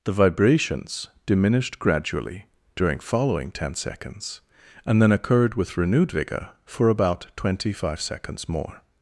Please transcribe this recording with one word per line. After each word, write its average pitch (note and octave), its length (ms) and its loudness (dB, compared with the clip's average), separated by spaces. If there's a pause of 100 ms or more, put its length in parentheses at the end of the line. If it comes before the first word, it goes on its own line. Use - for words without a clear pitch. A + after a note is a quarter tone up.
The - 80 -2
vibrations G2+ 960 2 (180)
diminished G#2+ 500 2
gradually D#2 720 -2 (280)
during E2 240 0
following A#2 520 -2
ten - 240 -6
seconds, - 640 -10 (460)
and A2 160 4
then G#2+ 100 6
occurred A#2+ 440 2
with F#2 200 -4
renewed A2 360 2
vigor - 400 -6 (160)
for A2+ 240 2
about G2 460 0
twenty G2+ 380 -2
five D#2 260 -4
seconds - 480 -10
more. - 340 -6 (200)